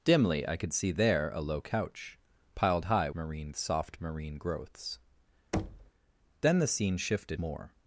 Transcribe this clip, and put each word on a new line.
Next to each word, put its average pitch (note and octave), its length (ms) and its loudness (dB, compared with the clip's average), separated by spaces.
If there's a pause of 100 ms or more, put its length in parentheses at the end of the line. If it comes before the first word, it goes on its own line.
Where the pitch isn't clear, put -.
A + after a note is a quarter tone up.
Dimly, G2 440 4
I E2 100 -2
could - 160 -4
see F#2+ 180 0
there E2 380 4
a E2 120 -4
low D2+ 200 -2
couch, - 560 -4 (380)
piled F2 300 2
high F2+ 280 2
marine D#2 420 -6
soft - 440 -2
marine D#2 380 -6
growths. - 640 -6 (1400)
Then E3+ 160 4
the D#3 100 4
scene F#2 300 0
shifted F2 420 -2
more. D#2+ 340 -6 (140)